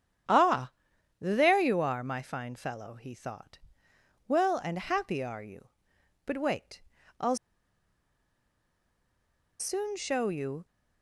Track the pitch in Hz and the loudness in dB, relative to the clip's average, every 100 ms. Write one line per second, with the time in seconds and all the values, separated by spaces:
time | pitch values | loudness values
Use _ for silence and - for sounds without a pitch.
0 | _ _ - 233 359 139 127 _ _ _ | _ _ 4 6 6 2 -4 _ _ _
1 | _ _ 180 214 311 392 311 185 147 123 | _ _ -2 4 6 6 4 2 0 -2
2 | 127 131 127 135 120 123 139 117 107 113 | -4 -8 -6 -8 -8 -8 -8 -8 -12 -14
3 | 131 117 127 107 - - - _ _ _ | -16 -12 -10 -12 -16 -20 -20 _ _ _
4 | _ _ - 302 381 330 165 170 - 370 | _ _ 2 4 4 2 -4 -6 -2 -2
5 | 381 147 127 110 107 95 - _ _ _ | 0 -4 -4 -8 -12 -16 -20 _ _ _
6 | _ _ - 269 285 180 _ - - _ | _ _ -6 -2 0 -2 _ -20 -20 _
7 | - _ 233 254 _ _ _ _ _ _ | -20 _ -2 -2 _ _ _ _ _ _
8 | _ _ _ _ _ _ _ _ _ _ | _ _ _ _ _ _ _ _ _ _
9 | _ _ _ _ _ _ - 381 415 392 | _ _ _ _ _ _ -6 -4 -4 -6
10 | - 262 226 160 135 143 - _ _ _ | -2 -2 0 -2 -4 -6 -12 _ _ _